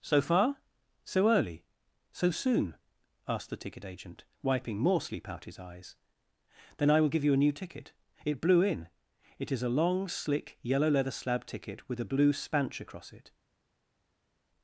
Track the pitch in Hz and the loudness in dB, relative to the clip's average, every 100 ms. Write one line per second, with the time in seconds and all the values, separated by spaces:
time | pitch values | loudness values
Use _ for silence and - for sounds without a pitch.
0 | - 147 143 175 247 285 _ _ _ _ | 2 2 4 2 2 -2 _ _ _ _
1 | - 190 208 220 98 82 _ _ _ _ | -2 2 4 2 0 -6 _ _ _ _
2 | _ - 180 175 254 220 95 - _ _ | _ -2 -2 0 0 0 0 -6 _ _
3 | _ _ - 110 - 113 98 - 98 92 | _ _ -6 -6 -4 -8 -8 -10 -12 -12
4 | 95 82 _ _ 131 131 - 104 143 185 | -14 -16 _ _ -2 0 -2 0 2 2
5 | - 92 - 90 - 85 90 87 - - | -2 -8 -8 -10 -10 -14 -14 -14 -18 -20
6 | _ _ _ _ _ - - - 143 156 | _ _ _ _ _ -20 -20 0 2 4
7 | 156 151 143 139 147 143 180 - - _ | 4 2 2 4 4 2 -10 -12 -16 _
8 | _ _ 151 135 170 175 202 110 85 _ | _ _ -6 -2 4 4 4 -2 -6 _
9 | _ _ _ _ 135 123 120 127 170 185 | _ _ _ _ -4 -2 0 2 2 0
10 | 190 - - 143 - - 120 135 156 139 | -4 -6 -2 -2 -4 -12 -2 2 4 4
11 | 131 - - 123 - 120 - 98 - 117 | 2 -4 -2 -2 -2 -10 -8 -10 -6 -6
12 | 107 135 147 143 - 151 131 - - 90 | 0 4 4 2 -2 0 0 -6 -12 -14
13 | - 104 - _ _ _ _ _ _ _ | -14 -20 -20 _ _ _ _ _ _ _
14 | _ _ _ _ _ _ | _ _ _ _ _ _